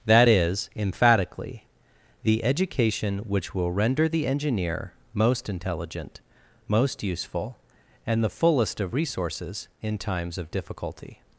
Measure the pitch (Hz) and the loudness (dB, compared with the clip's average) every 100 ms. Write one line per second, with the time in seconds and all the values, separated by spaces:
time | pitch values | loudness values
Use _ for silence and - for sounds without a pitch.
0 | 107 113 123 101 85 95 - - 101 - | 6 6 8 6 4 -2 -6 -4 -4 4
1 | 120 113 90 - - 113 _ _ _ _ | 4 4 2 -6 -10 -12 _ _ _ _
2 | _ _ 113 110 120 143 185 - 113 - | _ _ 0 2 2 0 -2 0 0 0
3 | 104 98 107 98 - 95 87 90 110 131 | -4 -4 -2 -2 -2 -2 0 0 0 2
4 | 160 160 127 139 147 110 87 82 - _ | 0 0 0 -2 0 0 0 -4 -8 _
5 | _ 101 113 127 - 123 98 82 82 85 | _ 0 2 2 -4 -4 -4 -4 -6 -8
6 | - - _ _ _ _ - 107 135 - | -10 -14 _ _ _ _ 0 2 2 -2
7 | 98 87 - 87 107 - _ _ _ _ | -4 -4 -4 -6 -6 -10 _ _ _ _
8 | - 113 110 - 165 143 107 - 92 120 | -2 0 0 2 2 4 0 -2 -4 -2
9 | 165 - 87 - 85 98 - _ 110 107 | -4 -4 -4 -4 -10 -10 -14 _ -6 -4
10 | - 90 87 85 82 95 - - 80 - | -2 -4 -4 -6 -6 -6 -6 -8 -8 -8
11 | - - _ | -16 -18 _